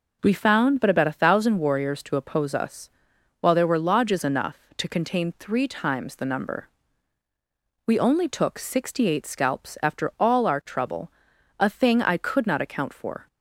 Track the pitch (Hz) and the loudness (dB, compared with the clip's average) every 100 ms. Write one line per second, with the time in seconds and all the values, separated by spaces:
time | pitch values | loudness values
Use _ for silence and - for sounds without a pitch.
0 | _ _ 196 190 220 214 254 269 208 180 | _ _ 2 4 4 4 4 4 2 4
1 | 151 - 165 202 226 202 151 139 139 143 | 2 2 4 4 2 0 0 0 -2 -6
2 | - 143 - 160 143 139 - - - _ | -4 -4 -2 -4 -2 -4 -6 -10 -20 _
3 | _ _ _ _ 175 170 170 165 165 208 | _ _ _ _ 2 4 2 2 2 0
4 | 226 185 143 139 - - _ - 170 185 | 2 -2 -2 -2 -4 -10 _ -10 -6 -4
5 | 156 180 170 - - 233 269 - 160 131 | -2 -4 -4 -8 -6 -2 -2 -4 -4 -2
6 | - - 131 131 - - - _ _ _ | -6 -8 -6 -4 -6 -8 -10 _ _ _
7 | _ _ _ _ _ _ _ _ - 226 | _ _ _ _ _ _ _ _ -2 2
8 | 226 320 339 - - - - 262 - - | 2 2 -2 -2 -2 -2 -6 -6 -4 -2
9 | 214 151 - - 131 139 - - 151 - | 0 0 -4 -2 -2 -2 -10 -4 -4 -2
10 | 156 - 220 247 214 139 - - 127 85 | -6 0 2 2 2 -2 -4 -6 -4 -6
11 | 170 _ _ _ _ - 202 - 247 233 | -10 _ _ _ _ -2 -2 2 2 4
12 | - 175 - - 214 143 135 - 139 - | 2 0 0 0 0 -2 -4 -4 -6 -6
13 | 98 - - _ | -10 -10 -16 _